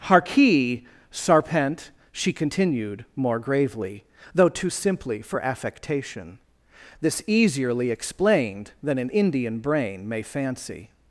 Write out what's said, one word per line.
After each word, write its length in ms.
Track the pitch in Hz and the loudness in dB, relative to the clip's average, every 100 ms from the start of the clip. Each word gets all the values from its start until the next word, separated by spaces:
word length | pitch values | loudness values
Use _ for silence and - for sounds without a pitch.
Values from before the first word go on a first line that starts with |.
"Harkee, 800 | - 180 175 - 269 151 123 120 - - _ | 6 4 6 4 6 6 2 -4 -10 -20 _
Sarpent," 800 | - - 160 - 160 139 165 - _ _ | -6 4 4 4 0 0 -4 -12 _ _
she 200 | - 190 | -4 -4
continued 720 | - 151 190 190 127 107 101 - | -2 -2 0 0 0 -4 -8 -12
more 240 | - 127 117 | -4 -2 -2
gravely, 640 | 117 139 139 110 95 101 _ _ - | 0 0 0 -2 -8 -10 _ _ -4
though 140 | 170 175 | 4 4
too 200 | - 180 | 4 -6
simply 520 | - 202 190 131 107 | -2 -2 -2 -4 -8
for 200 | - 139 | -6 -4
affectation; 960 | 131 123 - - - 143 131 113 85 101 _ _ _ - - - | -4 -4 -8 -8 -6 -6 -6 -14 -16 -20 _ _ _ -20 -20 -4
"this 220 | 156 - - | -2 -2 0
easierly 640 | 214 220 135 123 120 123 | 4 4 2 -2 -2 -2
explained 840 | 113 - - 202 190 113 98 104 _ | -4 -8 0 2 2 0 -8 -16 _
than 140 | 143 131 | -4 -2
an 120 | 123 | 0
Indian 500 | 208 202 139 120 113 | 2 2 0 -4 -4
brain 480 | 127 151 110 95 101 | -2 0 -2 -6 -6
may 140 | 113 | -6
fancy. 680 | 107 143 135 123 - 80 92 _ _ | -6 -6 -6 -6 -10 -14 -16 _ _